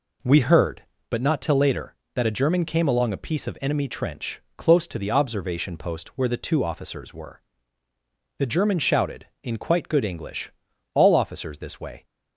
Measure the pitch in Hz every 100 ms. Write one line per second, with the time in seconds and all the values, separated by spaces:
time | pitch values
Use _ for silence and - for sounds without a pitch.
0 | _ _ 123 147 123 160 85 67 _ _
1 | _ 117 135 156 - 139 139 90 65 _
2 | _ - 113 104 139 180 170 160 160 123
3 | 120 95 - 156 - 87 139 147 139 -
4 | 92 71 - - _ - - 170 - 110
5 | 98 123 131 110 90 87 - 85 87 82
6 | - - 127 120 - 156 85 80 82 76
7 | 65 80 76 - _ _ _ _ _ _
8 | _ _ _ _ 131 151 208 185 - 139
9 | 87 65 - _ 127 113 - 170 - 151
10 | 104 85 73 - - _ _ _ _ 139
11 | 185 156 110 - 85 73 76 - 76 60
12 | _ _ _